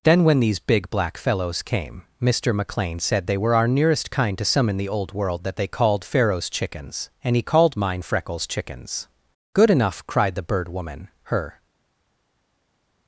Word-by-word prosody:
Then 170 Hz, +2 st, +7 dB
when 155 Hz, -4 st, +6 dB
these 110 Hz, -6 st, +2 dB
big 100 Hz, +2 st, +1 dB
black 90 Hz, -6 st, -2 dB
fellows 95 Hz, -9 st, -1 dB
came, -, -, -5 dB, 0.2 s
Mister 120 Hz, -1 st, +2 dB
McLean 100 Hz, -4 st, -3 dB
said 90 Hz, +1 st, 0 dB
they 100 Hz, -, 0 dB
were 115 Hz, +4 st, +1 dB
our 115 Hz, 0 st, +4 dB
nearest 150 Hz, +5 st, +2 dB
kind 125 Hz, -8 st, 0 dB
to 105 Hz, -, -3 dB
some 120 Hz, +4 st, +4 dB
in 100 Hz, -2 st, -1 dB
the 100 Hz, 0 st, -3 dB
old 100 Hz, -2 st, -4 dB
world 95 Hz, -4 st, -3 dB
that 95 Hz, 0 st, -6 dB
they 100 Hz, -3 st, -1 dB
called 105 Hz, -3 st, +1 dB
'Pharaoh's 105 Hz, -, +1 dB
Chickens,' -, -, -6 dB
and 120 Hz, -, +1 dB
he 120 Hz, -, +2 dB
called 160 Hz, +1 st, +4 dB
mine 95 Hz, -3 st, -2 dB
'Freckles' 85 Hz, -1 st, -3 dB
Chickens.'" -, -, -6 dB, 0.5 s
"Good 215 Hz, +2 st, +7 dB
enough!" 115 Hz, -, +2 dB
cried 95 Hz, -3 st, +1 dB
the 100 Hz, -, -4 dB
Bird 90 Hz, +1 st, -3 dB
Woman, 85 Hz, -1 st, -9 dB, 0.3 s
her -, -, -4 dB
100 Hz, 180 wpm, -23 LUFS, 95-120 Hz, 0.5 s, Then